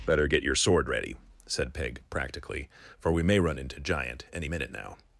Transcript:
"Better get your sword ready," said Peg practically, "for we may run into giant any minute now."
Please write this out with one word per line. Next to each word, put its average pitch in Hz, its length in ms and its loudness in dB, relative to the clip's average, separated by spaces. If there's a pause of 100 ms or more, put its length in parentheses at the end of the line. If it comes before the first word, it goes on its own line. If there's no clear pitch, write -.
"Better 76 220 4
get 71 160 2
your 67 120 2
sword 85 320 4
ready," 52 280 -2 (300)
said 65 280 -4
Peg 62 360 -6
practically, - 600 -6 (300)
"for 82 120 2
we 82 120 4
may 98 180 6
run 80 180 2
into 67 220 -8
giant 65 520 -4
any 78 160 -6
minute 76 260 -4
now." 50 260 -12 (220)